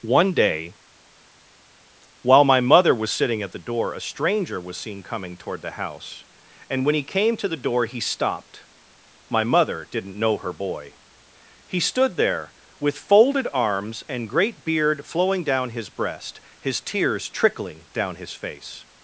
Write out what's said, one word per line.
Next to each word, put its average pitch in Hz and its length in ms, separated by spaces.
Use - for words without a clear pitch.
One 156 300
day, 90 400
while 135 220
my 135 160
mother 147 340
was 110 180
sitting 120 300
at 95 120
the 90 120
door, 113 280
a 95 80
stranger 160 580
was 90 160
seen 98 280
coming 92 340
toward 90 240
the 85 180
house, 80 460
and 131 160
when 147 100
he 147 80
came 214 340
to - 100
the 165 80
door 123 300
he 113 160
stopped. - 640
My 110 160
mother 113 440
didn't 98 300
know 110 160
her 92 160
boy. 80 440
He 180 140
stood 240 380
there 90 340
with 143 180
folded 247 560
arms 107 560
and 120 180
great 175 380
beard 151 400
flowing 185 380
down 131 260
his 110 200
breast, 87 520
his - 220
tears 135 480
trickling 90 540
down 95 220
his 87 180
face. - 520